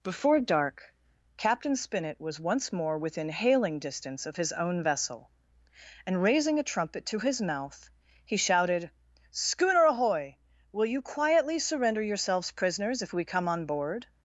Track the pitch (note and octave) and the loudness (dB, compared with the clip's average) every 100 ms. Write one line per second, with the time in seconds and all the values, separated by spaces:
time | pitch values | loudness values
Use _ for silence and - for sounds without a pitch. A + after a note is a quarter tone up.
0 | F#3 F3+ C#4+ D4+ B3 D#3 C#3+ - - _ | -8 0 4 4 4 2 0 -4 -20 _
1 | _ _ _ - G#3+ B3 D4 C4+ - G3+ | _ _ _ -4 0 0 -2 -4 -2 -4
2 | D#3+ - D#3+ D3+ D#3+ B3+ - F3+ D#3 D#3 | -4 -6 -8 -4 -2 -2 -2 -4 -2 -2
3 | D#3 D#3+ D#3 D#3 A#3 C4 G3 D3+ C#3+ - | -4 -4 -6 0 2 4 2 -2 -6 -8
4 | C3+ C3+ D#3 D#3+ D#3+ - E3+ F3+ D#3+ C#3+ | -10 -8 -8 -4 -4 -2 -2 0 0 0
5 | - A2+ - _ _ _ _ - - - | -4 -8 -16 _ _ _ _ -20 -20 -12
6 | - F#3 F#3+ D4 D4+ D4+ - - D#3+ F3 | -4 2 4 4 2 0 0 -4 -4 -6
7 | - G#3+ A#3+ B3+ F#3 C#3+ C#3 - - _ | -6 -2 -2 -2 -2 -4 -6 -12 -20 _
8 | _ _ - G#3 - F3+ F3+ F3 E3+ _ | _ _ -6 -2 2 4 4 0 -4 _
9 | _ _ _ - - - F#4 F4+ D#4+ A#3+ | _ _ _ -6 -4 0 4 6 6 6
10 | A#3+ E3 C#3 - _ _ _ G3+ A3+ C4 | 2 2 -2 -14 _ _ _ 0 0 0
11 | - - D4+ E4 C#4+ E4 - D4+ A#3 G#3+ | -4 0 4 4 4 -2 -2 2 2 2
12 | G#3+ G3+ - F#3 F3 - F#3 F#3 G#3 B3+ | -2 -2 0 0 -2 -2 -2 0 -4 -4
13 | G3 F3 E3 F#3 F3 E3+ D3+ D3 C#3+ G#3+ | -4 -4 -2 -2 -2 -2 -2 -4 -4 -6
14 | - _ | -10 _